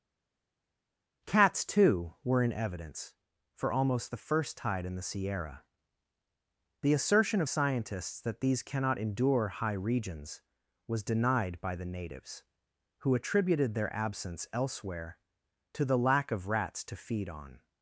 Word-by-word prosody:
Cats, 205 -3 +6
too, 95 - +4
were 125 0 +3
in 120 -1 +1
evidence 90 -9 -6 0.4
for - - -2
almost 130 -1 +1
the 125 - -5
first 155 +4 -1
tide 95 -2 -3
in 90 0 -6
the 90 - -6
Sierra. 95 -7 -5 1.2
The 145 +1 +4
assertion 205 +8 +4
of 160 -6 +1
scientists 130 - -1
that 115 -2 -5
these 130 -2 +2
cannot 130 -2 -1
endure 110 +2 +2
high 105 +3 -3
regions 95 -8 -4 0.4
was 115 -2 -2
denied 115 -5 +1
by 90 0 -4
the 90 +1 -7
natives, 90 -3 -9 0.5
who 135 - +2
attributed 150 - +2
their 105 -2 -1
absence 100 -5 -4
elsewhere 95 -10 -4 0.5
to 150 - 0
the 130 -2 +3
lack 135 +3 +4
of 100 -4 -4
rats 110 0 -1
to - - -10
feed 105 -5 -5
on. 75 -6 -13
110 Hz, 140 wpm, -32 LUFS, 90-130 Hz, 1.2 s, Cats